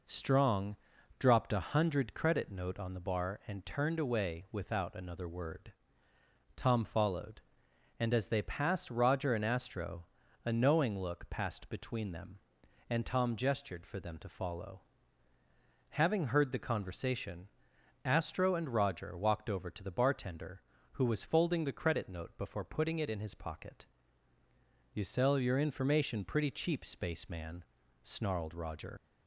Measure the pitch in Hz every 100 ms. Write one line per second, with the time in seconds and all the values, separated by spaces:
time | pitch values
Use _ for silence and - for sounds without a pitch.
0 | - - - 135 135 98 101 101 _ -
1 | _ - 131 117 - 101 - 147 165 143
2 | 113 - 160 156 - 95 90 92 92 92
3 | 92 92 90 101 - 101 - - 151 160
4 | 139 117 95 82 92 104 - 107 90 -
5 | 90 87 87 87 82 - - - _ _
6 | _ _ _ _ _ - 131 120 107 110
7 | 104 87 101 - _ _ _ _ _ _
8 | 117 117 - 107 - - 147 185 - 117
9 | 123 139 143 110 107 123 - 95 85 85
10 | - _ _ _ 120 117 131 160 127 98
11 | 90 87 - - 98 - - 107 - 113
12 | 104 85 90 95 _ _ _ _ _ 117
13 | 117 127 120 110 131 135 - 85 - 98
14 | 87 80 98 - 92 85 90 95 _ _
15 | _ _ _ _ _ _ _ _ _ -
16 | 170 202 135 143 143 120 - 110 92 -
17 | 127 127 - 87 95 _ _ _ _ _
18 | 127 143 - - 185 170 151 117 101 87
19 | 90 87 104 104 - 98 90 - 95 90
20 | 127 135 95 80 85 92 _ _ _ -
21 | 123 110 - 165 170 170 147 - 165 143
22 | - 90 85 - 98 107 95 - 160 165
23 | 143 104 104 - - 78 - - - _
24 | _ _ _ _ _ _ _ _ _ 110
25 | 101 - 135 143 123 131 151 - 135 151
26 | 147 110 95 151 147 - - 151 - -
27 | 90 82 - 85 80 87 - _ _ _
28 | - - 104 90 80 82 80 78 - -
29 | _ _